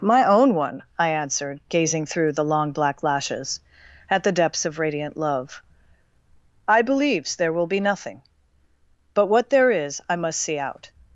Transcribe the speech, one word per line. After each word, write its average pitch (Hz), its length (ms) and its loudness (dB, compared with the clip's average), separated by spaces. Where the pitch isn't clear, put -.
'My 233 220 4
own 226 300 6
one,' 139 260 -4
I 165 120 2
answered, 143 500 -4
gazing 160 380 0
through 160 240 0
the 151 120 -2
long 151 280 0
black 143 320 -2
lashes, 139 560 -4
at 190 140 0
the 202 80 2
depths 165 340 0
of 156 140 -6
radiant 147 360 -4
love; 143 460 -4
'I 220 140 4
believes 269 540 0
there 165 180 -2
will 170 140 0
be 190 120 -2
nothing: 196 440 -4
but 202 140 4
what 233 240 2
there 254 180 6
is 151 400 -2
I 175 60 2
must 165 260 -4
see 156 160 -4
out.' - 320 -10